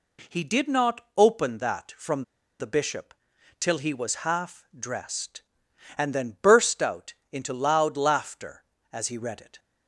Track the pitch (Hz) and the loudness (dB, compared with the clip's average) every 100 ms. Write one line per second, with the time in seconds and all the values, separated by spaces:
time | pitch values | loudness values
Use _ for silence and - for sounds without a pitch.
0 | _ - - 175 147 233 302 269 240 233 | _ -20 -8 -6 0 0 2 2 0 -2
1 | _ - 214 220 135 110 123 101 - - | _ 6 6 6 -4 -2 -4 -4 -8 -16
2 | - 143 127 _ _ _ 117 151 135 - | -4 -4 -4 _ _ _ -2 -2 -2 -8
3 | - _ _ _ _ _ 175 160 151 127 | -14 _ _ _ _ _ -2 0 -2 -4
4 | 117 - 160 170 180 - _ 127 117 113 | -4 -4 -2 -2 -4 -14 _ -14 -8 -8
5 | - - - - _ _ _ _ - - | -8 -10 -10 -16 _ _ _ _ -12 -4
6 | 147 135 123 104 196 226 - - 139 87 | -2 -2 -6 0 6 6 6 -2 -4 -4
7 | - - _ 139 131 127 139 160 156 139 | -14 -20 _ -10 -8 -2 2 4 2 2
8 | 143 143 - - 85 - _ _ _ 117 | 2 2 -2 -14 -16 -16 _ _ _ -10
9 | 113 120 117 104 - - _ _ | -8 -6 -8 -10 -18 -20 _ _